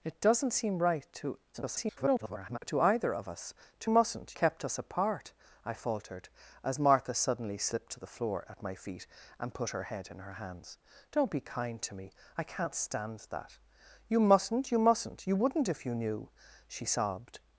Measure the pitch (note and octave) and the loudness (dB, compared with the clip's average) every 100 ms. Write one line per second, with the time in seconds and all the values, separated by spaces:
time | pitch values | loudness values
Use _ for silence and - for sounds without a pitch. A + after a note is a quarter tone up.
0 | D#3+ - G#3 A#3 C4+ - A3 F3+ F3 D#3+ | -8 2 4 4 2 0 -2 2 2 2
1 | - - D3 - _ - C3 - A3 - | -4 -8 -6 -6 _ 2 2 2 -4 0
2 | C#4 B3+ G#3+ C3 F#2+ A#2+ - D3 E3+ A#3 | 2 2 0 -8 -6 -8 0 6 6 6
3 | E3 G2+ G2 E2+ - - - _ - A3+ | 2 -2 -4 -10 -12 -16 -20 _ 4 6
4 | A3+ - - - D#3+ - C#3 - - - | 4 -2 -12 0 0 2 -6 -6 -4 0
5 | G#3 F3 - _ - - A2 A2+ B2+ G#2+ | 0 -2 -10 _ -20 -12 -10 -6 -4 -4
6 | - F#2 - _ - - B2+ C3 C#3+ C3 | -6 -14 -14 _ -20 -8 -6 2 6 6
7 | - A#2+ - A#2+ A2+ G2+ - A2+ - - | 4 -2 0 0 -4 -4 -4 -4 -6 -14
8 | - - A#2 F#2+ - G2+ G2 F#2+ - F#2 | -14 -6 -4 -4 -8 -10 -8 -8 -10 -10
9 | - - - - A#2+ - G#2 G2+ F#2+ G#2 | -14 -20 -20 -10 -8 -4 -4 -4 -6 -8
10 | F#2 F#2 F#2+ G2 G2 F2+ - - _ - | -10 -12 -12 -10 -10 -10 -16 -20 _ -20
11 | _ D4+ C4 D3 - - A#2+ A2+ - G2 | _ -2 0 -4 -6 -6 -6 -6 -8 -8
12 | F#2+ _ - - D#3+ - E3+ - - A#2 | -12 _ -12 -10 -8 -6 -6 -4 -6 -6
13 | G#2+ A2 - - - - _ _ - - | -6 -10 -10 -10 -10 -20 _ _ -20 -20
14 | _ A3+ G#3 G3 - A#3 C4+ A3+ A3+ A3 | _ 4 8 6 6 -4 0 4 4 4
15 | - - - F#3+ B3+ D#4 A3 D3+ B2+ A#2 | -2 -8 -2 2 2 2 0 -2 -2 -2
16 | A2+ G#2+ A2 _ - - _ - A2+ - | -2 -4 -8 _ -20 -20 _ -8 -4 0
17 | G#2 F#2+ A#2+ - _ | -2 -4 -10 -20 _